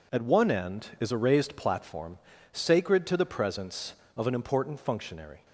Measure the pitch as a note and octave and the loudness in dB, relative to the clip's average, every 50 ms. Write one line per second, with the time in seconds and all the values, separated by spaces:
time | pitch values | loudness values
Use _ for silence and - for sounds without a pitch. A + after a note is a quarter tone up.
0 | _ _ - B2 A#2 A#2 D#3 G#3 A#3 G#3 A#2+ F#2+ F2+ F2+ F#2+ G#2+ - - - - | _ _ -4 -2 2 4 4 4 4 4 2 0 -2 -4 -8 -8 -10 -14 -6 -6
1 | A#2 G#2+ B2 A2+ A2+ B2+ C#3 D3 C#3 - - - - G#2 F#2 - - - - D#2+ | -4 -2 -2 0 4 4 4 4 4 0 -8 -4 -2 -2 -2 -2 -6 -10 -10 -10
2 | D#2+ E2 F2 - _ - - - - _ - - - - E3 F3 F3+ - G3 F#3 | -10 -10 -14 -16 _ -20 -20 -20 -20 _ -10 -6 4 6 6 6 6 4 2 2
3 | E3+ - F3+ F3 F3+ - - - G#2+ G2+ F2+ G2+ F#2+ F#2 - - - - - _ | 2 0 0 0 0 -2 0 -2 -2 -2 -2 -6 -10 -10 -10 -12 -12 -12 -14 _
4 | _ _ _ - A2+ B2+ B2+ A#2+ A2+ - C#3 C3+ C3 D3+ D3 - - - A#2 G#2 | _ _ _ -2 -2 0 0 -2 -2 0 0 0 0 -2 -8 -6 -4 -4 -4 -4
5 | - - F2+ D#2+ D#2 D2+ C#2 - _ _ | -6 -10 -12 -12 -14 -14 -16 -20 _ _